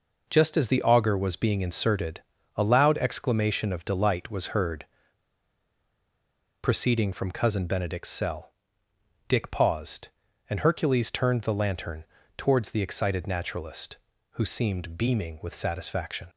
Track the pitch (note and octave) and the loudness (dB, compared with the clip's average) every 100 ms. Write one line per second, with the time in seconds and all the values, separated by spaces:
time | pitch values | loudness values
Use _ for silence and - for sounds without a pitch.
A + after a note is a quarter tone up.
0 | _ _ _ D3+ D#3 - B2 B2+ A#2+ A#2+ | _ _ _ 4 4 2 2 2 6 6
1 | A2 G2+ F#2+ - A2+ G2+ F2+ - A#2 G2+ | 4 0 0 0 0 0 0 2 2 0
2 | E2+ E2 _ _ _ - G#2 B2 D3 D3 | -2 -8 _ _ _ -2 2 4 4 2
3 | B2+ - - A2+ G#2+ - G#2+ F2 - F#2 | 0 0 0 2 2 0 -2 -4 -2 0
4 | G#2 F2+ - G2+ - G#2+ F2 D#2+ - _ | 2 0 -4 -6 -2 0 -2 -4 -12 _
5 | _ _ _ _ _ _ _ _ _ _ | _ _ _ _ _ _ _ _ _ _
6 | _ _ _ _ _ _ - - B2+ A2+ | _ _ _ _ _ _ 0 2 2 2
7 | G#2 - F#2+ - A#2 G2+ F2 F#2 F2 F2 | 0 -2 -6 0 0 0 -2 -2 -4 -4
8 | - - F#2 D#2+ - _ _ _ _ _ | -2 -2 -2 -6 -12 _ _ _ _ _
9 | _ _ _ A#2+ - - A2+ D#2+ D2+ - | _ _ _ 0 0 0 2 2 -6 -8
10 | - _ _ _ _ G2+ D#3+ - D3+ B2+ | -12 _ _ _ _ 0 2 2 2 2
11 | A2+ - B2+ B2 A2 G#2 G#2 F#2 F2+ D#2 | 0 0 0 2 0 0 0 -2 -6 -10
12 | - _ _ - - C3 A2 G#2+ G2 - | -14 _ _ -4 2 2 2 -2 0 0
13 | G2+ F#2 F2+ F2+ F2 F2+ D#2+ - - - | 0 -2 -2 -4 -4 -8 -6 -6 -6 -10
14 | _ _ _ - A2 - A2+ F#2 E2 E2 | _ _ _ -4 0 0 0 -2 -6 -4
15 | A#2 A#2+ E2 D#2+ F2 - G2 E2+ - F#2 | 0 0 -2 -8 -6 -2 -2 -2 -2 -2
16 | F2 - F2+ | -6 -10 -10